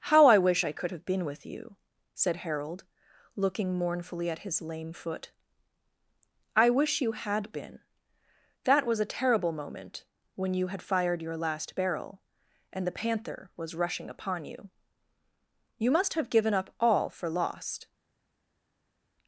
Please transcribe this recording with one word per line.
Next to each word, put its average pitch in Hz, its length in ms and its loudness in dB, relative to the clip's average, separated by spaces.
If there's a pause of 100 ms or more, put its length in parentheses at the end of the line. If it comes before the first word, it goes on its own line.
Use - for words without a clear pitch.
"How 302 200 10
I 226 120 10
wish 180 280 4
I 160 80 -2
could 180 200 -4
have 165 120 -10
been 185 220 0
with 147 200 -8
you," - 300 -12 (380)
said 170 240 0
Harold, 156 480 -6 (500)
looking 190 420 0
mournfully 175 520 -2
at 165 160 -6
his 170 160 -6
lame 160 320 -8
foot. - 380 -8 (1200)
"I 240 140 6
wish 277 320 0
you 226 100 0
had 214 400 -6
been." - 300 -12 (800)
"That 277 240 4
was 226 140 0
a 208 140 -2
terrible 208 380 2
moment, 147 540 -10 (300)
when 185 180 -2
you 185 140 0
had 180 160 -8
fired 175 380 0
your 165 140 -6
last 160 420 -4
barrel, 185 460 -4 (520)
and 185 120 -2
the - 120 -4
panther 220 580 -6
was 160 180 -8
rushing 170 360 -4
upon 175 340 -6
you. 143 260 -12 (1080)
You 233 140 2
must 359 240 2
have 247 140 -2
given 214 240 2
up 190 240 -4
all 208 320 4
for - 200 -6
lost." - 580 -4 (1400)